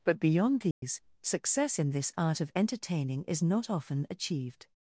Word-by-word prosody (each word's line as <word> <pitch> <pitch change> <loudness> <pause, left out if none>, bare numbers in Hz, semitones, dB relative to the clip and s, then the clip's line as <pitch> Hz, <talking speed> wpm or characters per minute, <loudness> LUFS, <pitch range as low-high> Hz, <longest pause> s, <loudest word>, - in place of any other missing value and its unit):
But 170 -1 +2
beyond 195 +11 +4
these, 145 -9 -3 0.2
success 280 -4 +2
in 145 -4 +1
this 140 -1 -1
art 160 -2 +1
of 155 -2 -3
entertaining 175 - -1
is 170 -2 -2
not 215 +7 +2
often 145 -6 -2
achieved. 150 -9 -5
165 Hz, 160 wpm, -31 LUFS, 145-195 Hz, 0.2 s, beyond